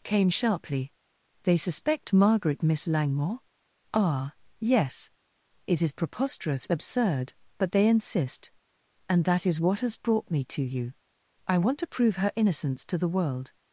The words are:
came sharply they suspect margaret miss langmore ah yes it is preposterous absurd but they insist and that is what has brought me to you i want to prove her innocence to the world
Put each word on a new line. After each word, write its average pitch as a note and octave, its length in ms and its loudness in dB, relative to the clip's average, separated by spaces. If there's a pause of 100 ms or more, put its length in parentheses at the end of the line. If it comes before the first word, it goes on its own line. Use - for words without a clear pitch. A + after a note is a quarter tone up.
came G3+ 260 2
sharply D#3 640 -2 (520)
they F3 140 4
suspect - 560 -2
margaret G3 500 4
miss D#3 240 0
langmore D3+ 540 -2 (520)
ah C#3+ 400 0 (260)
yes A3 520 -2 (560)
it D#3+ 140 0
is D#3+ 120 0
preposterous - 760 -4
absurd E3 640 -2 (240)
but F#3 140 -2
they G3+ 160 4
insist G#3+ 640 0 (560)
and F3 180 4
that F3+ 200 0
is D#3+ 160 0
what F#3 180 0
has A#3+ 180 -4
brought A3 320 -2
me D3 160 -2
to - 180 -4
you B2+ 300 -4 (540)
i F#3 100 2
want G#3+ 220 0
to - 80 -4
prove A#3 300 0
her G3 180 0
innocence E3 500 -2
to F3+ 120 -4
the E3+ 100 0
world D3+ 460 -4 (200)